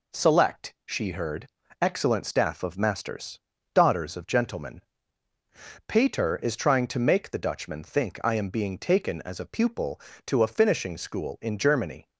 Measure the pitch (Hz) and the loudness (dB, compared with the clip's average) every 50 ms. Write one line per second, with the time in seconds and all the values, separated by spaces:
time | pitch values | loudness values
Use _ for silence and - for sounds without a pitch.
0 | _ _ - - - 170 151 170 139 - - _ - - _ _ _ - - - | _ _ -12 2 4 6 6 6 4 4 0 _ -16 -18 _ _ _ -10 -6 -4
1 | 110 95 85 90 85 78 76 - - - _ _ _ _ - _ - 190 180 - | -4 -4 -2 -4 -4 -4 -4 -6 -8 -12 _ _ _ _ -2 _ -2 0 0 0
2 | - 127 113 101 - - - 131 110 82 80 - - 87 87 98 104 107 98 - | 2 2 2 0 -2 -2 0 0 0 0 -2 -4 -6 -6 -2 0 0 0 0 -2
3 | - - - - - - - _ _ _ _ _ _ _ _ 185 170 147 104 87 | -8 -10 -10 -10 -12 -14 -16 _ _ _ _ _ _ _ _ 6 6 6 4 2
4 | 80 78 - 90 87 - - 123 123 - - 85 73 64 60 - _ _ _ _ | -2 -6 -8 -10 -6 0 0 0 0 0 -6 -8 -8 -10 -12 -14 _ _ _ _
5 | _ _ _ _ _ _ _ _ _ _ _ - - - - - _ - - 214 | _ _ _ _ _ _ _ _ _ _ _ -20 -20 -20 -20 -20 _ 2 4 4
6 | 262 254 - - 95 82 87 - - 120 110 - - 151 135 131 123 120 - 127 | 4 4 2 0 0 0 0 0 -2 -4 -4 0 2 2 4 4 2 -2 -2 0
7 | 120 131 180 196 - - - 87 82 87 76 - - - 78 78 - - - 147 | 2 2 2 2 0 -4 -8 -4 -2 -4 -4 -4 -8 -10 -10 -10 -10 -2 -2 -2
8 | 127 92 - - - 113 113 107 101 95 101 113 104 98 95 87 - - 180 196 | -2 -2 -6 -4 -2 0 0 0 -2 -2 -2 -2 -2 -2 -4 -6 0 2 2 2
9 | - - 85 80 - 90 92 - 87 - - - 226 233 233 - 82 71 73 _ | 2 -2 -6 -6 -6 -8 -8 -8 -8 -8 -2 0 0 0 0 -2 -4 -4 -4 _
10 | - - - - _ - 139 123 110 110 - - 220 226 165 - - 95 85 80 | -14 -20 -20 -18 _ 0 4 4 4 2 4 4 4 4 4 0 -2 -8 -8 -8
11 | - - - 101 80 69 - _ - 113 107 101 - 143 151 131 101 78 67 78 | -10 -6 -6 -6 -4 -6 -8 _ -6 -6 -4 2 2 4 4 4 0 -4 -8 -14
12 | - _ _ | -16 _ _